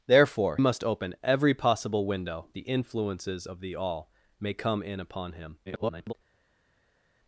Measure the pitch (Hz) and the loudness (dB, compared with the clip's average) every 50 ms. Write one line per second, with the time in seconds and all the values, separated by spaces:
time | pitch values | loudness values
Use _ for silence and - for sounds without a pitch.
0 | _ - 123 135 147 139 - 113 101 87 76 - 135 131 117 - - 117 107 - | _ 8 8 8 8 8 4 0 0 2 2 4 2 2 2 2 0 -2 -2 -2
1 | 98 92 87 _ - 123 131 135 147 147 131 - - 123 113 - - 113 104 104 | -4 -8 -8 _ 0 0 2 4 4 2 2 4 4 2 2 2 0 -2 0 0
2 | 98 98 101 92 90 85 80 80 78 - _ 98 - - 131 131 123 - - 113 | 2 0 0 -2 -2 -4 -6 -8 -10 -12 _ -12 -6 -2 -2 -2 -2 -2 -4 -2
3 | 107 101 95 90 - 101 95 90 - 90 95 87 95 95 85 87 95 92 85 78 | -2 -2 -4 -4 -6 -6 -6 -6 -8 -12 -12 -10 -10 -8 -6 -4 -4 -4 -4 -6
4 | 76 _ _ _ _ _ _ _ 104 101 101 - - 113 107 104 85 98 101 95 | -8 _ _ _ _ _ _ _ -4 -4 -4 -2 -2 0 0 0 -2 -6 -8 -8
5 | 92 - - 98 90 87 80 87 82 80 80 - _ 98 92 - - 117 82 85 | -10 -8 -8 -8 -8 -8 -10 -12 -14 -14 -14 -14 _ -12 -8 -4 -4 -4 -4 -6
6 | - - 113 _ _ _ _ _ _ _ _ _ _ _ _ _ _ _ _ _ | -10 -12 -12 _ _ _ _ _ _ _ _ _ _ _ _ _ _ _ _ _
7 | _ _ _ _ _ | _ _ _ _ _